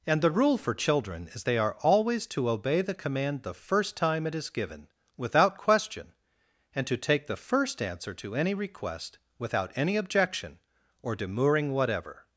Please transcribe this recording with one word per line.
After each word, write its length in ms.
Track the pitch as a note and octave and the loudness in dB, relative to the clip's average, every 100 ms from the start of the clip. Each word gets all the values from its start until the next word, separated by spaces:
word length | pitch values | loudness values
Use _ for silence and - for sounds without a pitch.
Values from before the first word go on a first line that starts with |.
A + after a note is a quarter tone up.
And 160 | - D#3 | 0 2
the 100 | D#3+ | 4
rule 260 | E3+ C#4+ B3+ | 4 4 4
for 160 | - | 0
children 560 | A2 - D3 G2 E2+ E2+ | 0 2 2 0 -8 -8
is 100 | A2+ - | -6 0
they 120 | A#2 | 2
are 200 | G#2+ - | 2 2
always 440 | D3+ G3+ A3 A#3 - | 4 4 4 -2 -2
to 220 | - A#2+ | -2 0
obey 320 | A2+ C3 E3 | 0 0 0
the 120 | F#3+ | 0
command 500 | F#3 D3 C3+ C#3 C#3+ | -4 -4 -2 -2 -4
the 100 | F#2+ | -8
first 420 | - - G3 G3+ - | -12 0 0 0 0
time 300 | D#3+ D#3+ D#3+ | 0 0 -2
it 100 | D#3+ | -6
is 140 | - | -6
given, 380 | - F#2 D2 D2 _ _ - | -4 -4 -8 -16 _ _ -8
without 420 | A#2+ D3 F#3+ - | 4 6 6 4
question, 540 | - G#3+ - - C#2+ _ _ _ _ _ _ C#3 | 2 2 2 -12 -14 _ _ _ _ _ _ -6
and 100 | C3 | -2
to 120 | A#2+ | -2
take 300 | - F#3 - | 2 0 0
the 100 | G2+ | -10
first 440 | - C4 C4 - | -2 0 0 -4
answer 320 | G2 F2 - | -6 -6 -10
to 220 | F2+ G#2 A#2 | -10 -6 -2
any 180 | F3 | -2
request 640 | G3 G3 - F#2 E2 - - _ _ | -2 -8 -6 -8 -8 -12 -16 _ _
without 340 | A#2+ A2 F#2+ - | -2 -2 -2 -2
any 200 | D#3 G#3+ | 0 0
objection 640 | G3 G3 F3+ - A#2 G2+ _ _ _ _ | 0 0 0 -2 -10 -16 _ _ _ _
or 140 | B2+ | -6
demurring 580 | G#2+ F#2+ G#2 C#3+ D3+ D3 | -4 -4 0 2 2 0
whatever. 520 | C3+ B2 G2 D#2+ - _ | 0 0 -2 -6 -18 _